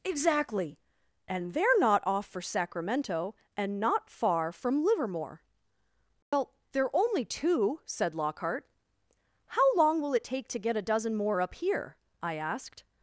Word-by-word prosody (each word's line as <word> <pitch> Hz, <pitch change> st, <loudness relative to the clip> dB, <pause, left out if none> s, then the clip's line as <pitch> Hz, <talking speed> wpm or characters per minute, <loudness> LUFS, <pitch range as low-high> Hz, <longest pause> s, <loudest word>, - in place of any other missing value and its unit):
"Exactly. 290 Hz, -, +1 dB, 0.5 s
And 180 Hz, -2 st, -4 dB
they're 455 Hz, +6 st, +5 dB
not 210 Hz, -, +6 dB
off 195 Hz, +2 st, +1 dB
for 185 Hz, -, -9 dB
Sacramento, 180 Hz, -, -2 dB, 0.2 s
and 200 Hz, 0 st, -2 dB
not 225 Hz, +2 st, +1 dB
far 165 Hz, -7 st, +1 dB
from 255 Hz, -, 0 dB
Livermore." 200 Hz, -, 0 dB, 0.8 s
"Well, 280 Hz, -3 st, -2 dB, 0.2 s
they're 265 Hz, -1 st, +1 dB
only 400 Hz, -, +3 dB
two," 305 Hz, -, +1 dB
said 165 Hz, -, -2 dB
Lockhart. 155 Hz, -1 st, -3 dB, 0.8 s
"How -, -, +5 dB
long 315 Hz, -2 st, +5 dB
will 290 Hz, -3 st, -2 dB
it 240 Hz, -, +3 dB
take 260 Hz, -2 st, -5 dB
to 240 Hz, -, -3 dB
get 230 Hz, +1 st, -1 dB
a 210 Hz, -, -1 dB
dozen 220 Hz, +2 st, 0 dB
more 210 Hz, -3 st, +1 dB
up 180 Hz, -, -2 dB
here?" 390 Hz, +4 st, -2 dB, 0.3 s
I 170 Hz, -1 st, -2 dB
asked. 155 Hz, +12 st, -6 dB
220 Hz, 145 wpm, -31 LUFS, 180-290 Hz, 0.8 s, not